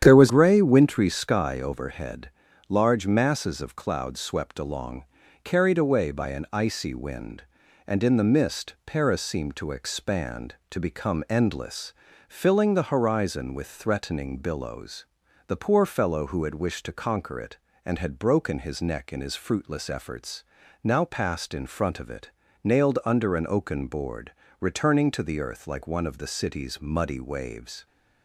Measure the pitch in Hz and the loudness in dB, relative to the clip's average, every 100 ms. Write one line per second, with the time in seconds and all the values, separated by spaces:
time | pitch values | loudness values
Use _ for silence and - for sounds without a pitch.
0 | 143 135 131 127 170 208 165 131 143 - | 12 12 10 8 8 6 8 8 8 4
1 | 95 - - 104 73 65 67 65 65 - | 2 0 -2 0 0 -4 -6 -6 -8 -8
2 | 67 - - _ _ _ _ 98 113 120 | -10 -10 -16 _ _ _ _ 2 4 2
3 | 95 104 131 147 92 69 67 - - 76 | 2 2 2 0 -4 -6 -10 -8 -4 -4
4 | 64 65 - 87 71 - 71 71 62 64 | -6 -8 -4 -4 -4 -8 -6 -6 -8 -12
5 | - _ _ _ - 180 185 170 143 127 | -16 _ _ _ -2 2 4 2 2 2
6 | 78 69 69 69 78 104 110 - 76 62 | 0 -4 -6 -6 -6 -2 -2 -2 -8 -6
7 | 69 62 57 57 - _ _ _ - 101 | -8 -8 -12 -16 -20 _ _ _ -4 0
8 | 120 123 104 143 117 - - - - 156 | 2 4 4 4 2 -4 -14 -18 -8 -2
9 | 143 90 - 95 73 - 78 69 - - | 0 0 -2 -4 -4 -6 -8 -8 -8 -8
10 | - 95 65 60 60 - _ - 85 - | -4 -2 -4 -8 -12 -16 _ -6 -6 -4
11 | 107 82 - 113 113 73 58 - - _ | -4 -4 0 2 2 0 -10 -12 -14 _
12 | _ - _ - 180 196 208 190 139 139 | _ -20 _ -2 2 4 2 2 0 0
13 | 113 110 98 - 64 67 - - 110 101 | 2 2 -2 -4 -8 -8 -10 -6 -2 -2
14 | - 80 67 65 85 76 60 57 52 - | -2 -6 -4 -6 -6 -6 -8 -12 -14 -18
15 | - _ _ _ - 95 - 208 190 - | -18 _ _ _ -8 -6 2 2 2 0
16 | 98 78 73 90 78 76 87 - - - | 0 0 -2 -2 -4 -2 -4 -4 -12 -8
17 | 120 107 - 62 57 - _ _ - 87 | -4 -4 -4 -10 -10 -16 _ _ -6 -4
18 | 87 65 110 156 - 73 82 67 85 76 | -4 -2 2 2 0 -6 -6 -4 -4 -4
19 | - 69 67 - - 110 - 71 - 67 | -6 -10 -8 -10 -4 -4 -4 -10 -8 -8
20 | - 60 - - _ _ - _ 110 131 | -8 -14 -12 -16 _ _ -20 _ -2 0
21 | 170 - 95 85 - 76 65 - 98 82 | -2 -2 -4 -4 -8 -8 -10 -2 -2 -2
22 | 58 57 - _ _ _ 101 127 143 123 | -12 -14 -18 _ _ _ 2 4 4 2
23 | - 120 107 85 82 101 - 73 65 76 | 0 0 2 0 0 -2 -2 -6 -4 -6
24 | 67 57 58 _ _ _ 92 - 151 147 | -6 -8 -14 _ _ _ -4 0 2 4
25 | 147 - 85 76 65 55 - 69 - 85 | 2 0 -4 -4 -4 -8 -8 -8 -4 -4
26 | 80 65 71 - 90 76 65 - 73 80 | -4 -6 -10 -4 -4 -4 -8 -8 -4 -2
27 | 80 67 64 71 62 57 58 - _ _ | -2 -4 -6 -8 -8 -12 -16 -18 _ _
28 | _ _ | _ _